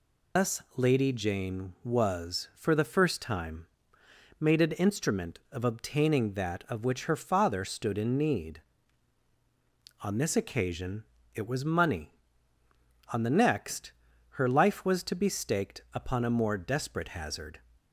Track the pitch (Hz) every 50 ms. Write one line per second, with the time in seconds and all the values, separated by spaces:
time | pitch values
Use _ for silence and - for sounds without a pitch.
0 | _ _ _ _ _ _ _ 180 196 - - - - _ _ - 127 127 131 131
1 | 135 135 127 113 101 104 98 98 95 95 92 92 95 92 90 _ - 123 120 120
2 | 113 98 92 87 85 85 87 - - - _ - - 160 160 151 156 - - 196
3 | 185 165 - - - - 110 90 82 80 80 82 82 _ _ _ _ _ _ _
4 | _ _ - - - _ - _ 156 156 160 156 165 160 160 - 175 202 202 -
5 | - 151 110 95 87 85 - - _ _ - 131 113 123 113 113 - - - 147
6 | 151 156 156 135 113 107 95 101 95 87 87 95 - - 123 107 110 127 127 -
7 | - - 160 - - - 180 185 214 180 107 92 95 - - - - 107 98 104
8 | 107 117 127 139 151 156 139 95 78 80 78 - _ _ _ _ _ _ _ _
9 | _ _ _ _ _ _ _ _ _ _ _ _ _ _ _ _ _ - _ _
10 | - 104 98 113 147 165 - 233 220 - - 123 92 90 85 82 92 92 98 107
11 | - _ _ _ _ _ _ 113 104 110 127 131 135 156 160 170 175 160 110 80
12 | 78 - _ _ _ _ _ _ _ _ _ _ _ _ _ _ _ _ _ _
13 | _ - - 117 113 117 139 196 247 185 107 - - - - - - - _ _
14 | _ _ _ _ _ _ - - 135 123 127 147 175 208 196 - - 190 185 175
15 | - - 190 180 202 196 - - - - 113 98 98 - - - - _ - 127
16 | - - 131 120 120 120 120 117 113 107 104 98 85 - 131 147 - - - -
17 | 82 - - 90 78 76 78 78 76 76 78 - _ _ _ _ _ _